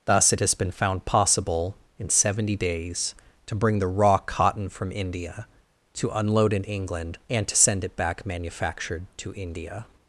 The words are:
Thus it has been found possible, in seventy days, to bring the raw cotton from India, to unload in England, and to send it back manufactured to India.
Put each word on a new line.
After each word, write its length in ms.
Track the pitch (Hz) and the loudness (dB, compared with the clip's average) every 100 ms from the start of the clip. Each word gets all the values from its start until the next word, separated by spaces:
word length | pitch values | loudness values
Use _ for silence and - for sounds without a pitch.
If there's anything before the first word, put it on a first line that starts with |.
Thus 280 | - 98 - | 4 4 4
it 60 | 107 | 2
has 140 | 101 | 0
been 160 | - 95 | 0 -2
found 340 | - 101 95 | 0 -2 -2
possible, 680 | - 110 101 - 95 82 90 - _ _ | 2 2 4 2 0 -2 -2 -6 _ _
in 100 | 98 | 0
seventy 460 | - 107 101 104 | 2 2 0 -2
days, 600 | 101 90 85 87 85 - - _ _ | 0 -2 -2 -6 -6 -6 -8 _ _
to 100 | - | -8
bring 240 | 104 113 104 | 0 2 4
the 80 | 92 | 2
raw 300 | 95 104 95 | 4 6 6
cotton 520 | - - 95 107 98 | 2 2 2 2 -8
from 220 | - 95 | -6 -6
India, 560 | 104 92 87 85 92 - _ _ _ _ | -4 -4 -4 -8 -10 -14 _ _ _ _
to 140 | - 120 | -4 -2
unload 440 | 110 107 107 107 | 0 2 4 4
in 100 | 101 | 2
England, 560 | 98 101 95 85 82 - - | -2 -6 -4 -6 -8 -10 -4
and 180 | 117 104 | -2 0
to 80 | - | 4
send 280 | - 98 | 4 2
it 120 | 90 - | -4 -2
back 300 | 85 87 98 | -4 -2 -6
manufactured 800 | 87 85 - 87 - - 85 92 - | -6 -8 -4 -6 -4 -8 -8 -10 -12
to 160 | 107 | -12
India. 520 | 101 90 85 82 98 113 _ | -10 -10 -8 -10 -12 -14 _